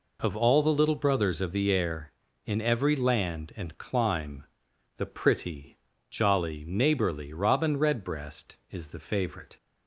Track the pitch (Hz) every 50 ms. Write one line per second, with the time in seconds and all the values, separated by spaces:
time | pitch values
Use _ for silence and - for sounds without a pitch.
0 | _ _ _ - - 107 92 107 117 120 131 151 143 156 151 139 156 151 151 123
1 | - 143 135 104 107 95 82 78 95 87 87 101 98 98 98 92 87 85 82 80
2 | 76 - _ _ _ _ _ _ _ - 104 110 104 120 120 113 135 147 151 139
3 | 123 127 123 110 95 87 82 80 78 78 - 113 92 80 - _ - - - 123
4 | 117 107 90 80 76 76 71 69 - _ _ _ _ _ _ _ _ _ _ -
5 | 98 - _ - - 143 117 - - 90 80 71 69 - - _ _ _ _ _
6 | _ _ - - 113 101 98 95 85 80 78 76 76 82 92 104 131 156 156 120
7 | 110 92 78 73 73 71 76 82 95 107 127 139 160 151 147 139 151 151 147 113
8 | 90 90 80 76 73 73 - - - - - _ _ _ - 90 80 76 - 80
9 | - - 107 101 92 82 - - 78 _ - _ _ _ _ _ _